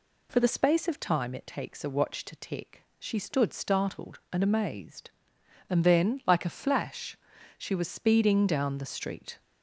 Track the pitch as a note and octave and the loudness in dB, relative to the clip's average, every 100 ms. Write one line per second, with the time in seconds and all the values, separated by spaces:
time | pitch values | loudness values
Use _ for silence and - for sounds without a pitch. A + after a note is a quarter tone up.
0 | _ _ _ B3 A#3 - C#4 E4 - C#4+ | _ _ _ 2 2 2 2 2 0 -6
1 | - D#3 B2 B2+ - - B2+ - D3 C3+ | -2 -2 0 -6 -8 -8 -8 -6 -4 0
2 | - - - - - C#3+ - - _ _ | 0 -2 -12 -14 -8 -8 -8 -20 _ _
3 | - G#3+ - C4+ G3 - - F#3+ G3 - | -6 -6 -2 0 0 0 0 0 0 -4
4 | - D3 _ F3+ G3 A3 F#3+ G#2 D2 - | -14 -16 _ 0 2 2 -2 -6 -12 -18
5 | - _ _ _ _ - _ F3 E3+ E3+ | -20 _ _ _ _ -20 _ 4 6 6
6 | F#3 C4+ - E3+ E3+ - - C4 C#3+ - | 4 0 2 2 2 -4 -2 0 -2 -10
7 | - - _ - - _ - F#3 E3+ - | -12 -14 _ -20 -20 _ -4 -2 -2 0
8 | A3 A3+ G#3 G3+ G3+ D3 C#3 C#3 C#3 - | 4 4 4 4 4 2 0 -2 -6 -6
9 | - - - - _ _ | -8 -8 -12 -18 _ _